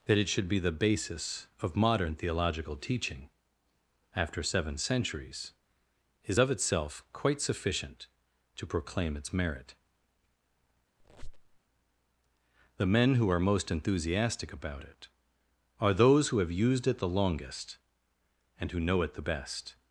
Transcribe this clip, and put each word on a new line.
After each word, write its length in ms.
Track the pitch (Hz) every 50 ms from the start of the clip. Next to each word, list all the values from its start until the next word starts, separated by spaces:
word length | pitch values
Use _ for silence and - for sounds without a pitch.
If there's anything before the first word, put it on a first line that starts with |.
| _
That 120 | - 110
it 120 | 101 104 -
should 200 | - - 95 87
be 100 | 101 98
the 120 | 87 90
basis 760 | 80 78 110 107 107 98 - - 85 82 - - - - - _ _ _
of 140 | - 92 78
modern 400 | 101 110 113 113 107 90 82 80
theological 600 | - - 87 80 85 87 85 80 80 76 76 76
teaching 540 | 73 - - 127 117 - - 73 65 67 - _ _ _ _ _ _ _ _ _ _ _ _ _ _ _ _ _
after 260 | 90 85 - - 90
seven 340 | 80 - - 98 78 76 73
centuries 760 | 73 - - 131 123 120 - - 76 65 69 - - - - _ _ _ _ _ _ _ _ _ _ _ _ _ _ _
is 160 | - 98
of 120 | 117 131 131
itself 540 | 135 101 - - - 85 76 73 - - _ _
quite 300 | - - - 139 147 143
sufficient 640 | - - - - - 101 87 - - 69 67 _ - _ _ _ _ _ _ _ _ _ _
to 100 | - -
proclaim 500 | 80 - 85 - - - 101 87 80 73
its 180 | 73 73 - -
merit. 400 | 92 90 85 73 65 - - - _ _ _ _ _ _ _ _ _ _ _ _ _ _ _ _ _ _ _ _ _ _ _ _ _ - - - - - - - - - - _ _ _ _ _ _ _ _ _ _ _ _ _ _ _ _ _ _ _ _ _ _ _ _ _ -
The 80 | 101
men 280 | 92 101 117 120 131 135
who 140 | 120 117 95
are 120 | 90 87
most 300 | 90 98 104 95 - -
enthusiastic 840 | 92 78 - 107 98 87 78 82 87 101 117 117 - - - -
about 320 | - 73 - 78 71 69
it 260 | - - - _ - - _ _ _ _ _ _ _ _ _ _ _ _ _ _
are 140 | 110 101 98
those 340 | 90 117 131 139 151 143 -
who 100 | 131 107
have 120 | 92 82
used 360 | 85 90 110 123 131 127 127
it 120 | 131 120 -
the 100 | - 90
longest 680 | 87 98 101 95 82 - 67 67 - - - - - _ _ _ _ _ _ _ _ _ _ _ _ _ _ _ _ _
and 100 | - 80
who 80 | 90 87
know 220 | 80 85 95 92
it 140 | 85 76 -
the 120 | - 73
best. 500 | 80 80 69 67 - - - - - - _ _ _